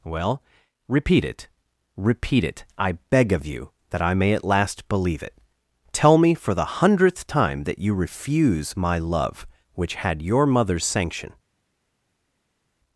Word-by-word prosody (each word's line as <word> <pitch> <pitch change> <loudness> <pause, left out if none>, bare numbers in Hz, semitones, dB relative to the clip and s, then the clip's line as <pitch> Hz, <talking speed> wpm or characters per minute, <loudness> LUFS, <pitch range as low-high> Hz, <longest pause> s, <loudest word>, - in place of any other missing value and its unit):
"Well, 85 - -4 0.5
repeat - - +3
it, - - -9 0.5
repeat 110 +4 0
it, - - -6
I 95 -2 -1 0.2
beg 130 -5 +4
of 80 -7 0
you, 75 -2 -10 0.2
that 90 - -3
I 85 +2 +1
may 95 +2 +3
at 110 - -2
last 100 +1 0
believe 90 -7 -2
it! - - -12 0.6
Tell 150 +1 +7
me 170 +1 +6
for 110 -10 -3
the 85 -3 -4
hundredth 185 0 +4
time 70 +1 0
that - - -5
you 105 +2 -1
refuse 95 - -1
my 85 -2 -1
love, 85 0 -4 0.3
which - - -4
had 75 -1 -4
your 125 - +3
mother's 120 -10 +1
sanction. 95 -7 -3
95 Hz, 150 wpm, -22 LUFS, 85-125 Hz, 0.6 s, Tell